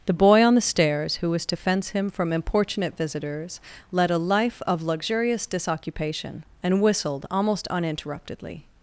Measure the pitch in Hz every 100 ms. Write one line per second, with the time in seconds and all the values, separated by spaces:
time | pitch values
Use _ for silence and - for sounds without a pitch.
0 | - 175 196 214 233 240 - - 156 147
1 | 156 - 170 170 - 170 - 190 - 202
2 | 202 - 170 165 - 208 202 - 175 -
3 | 160 151 147 151 170 - - - _ 180
4 | 175 170 170 202 233 - - 175 160 160
5 | - 226 240 233 - 185 - 160 - -
6 | 156 160 131 143 - - 180 190 214 202
7 | 156 139 - 190 214 202 - 175 165 156
8 | - 151 - - 82 165 - _